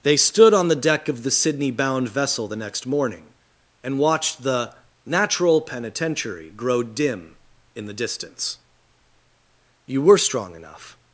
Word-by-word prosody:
They 145 +1 +4
stood 220 +9 +7
on 185 -4 +4
the 160 - +3
deck 155 +2 0
of 125 -6 -5
the 135 - -3
Sydney 140 +1 +2
bound 130 -1 -2
vessel 140 -3 -2
the 110 - -9
next 110 +2 -7
morning, 130 - -3 0.6
and 135 +1 -5
watched 155 -1 0
the 125 -4 -2 0.3
"Natural 175 -1 +2
Penitentiary" 120 - -7
grow 120 +3 -2
dim 110 - -5 0.4
in 105 - -11
the 105 - -12
distance. 115 +3 -6 1.3
"You 135 +2 -3
were 200 +5 +8
strong 90 - -1
enough." 80 -1 -20
135 Hz, 145 wpm, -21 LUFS, 115-155 Hz, 1.3 s, were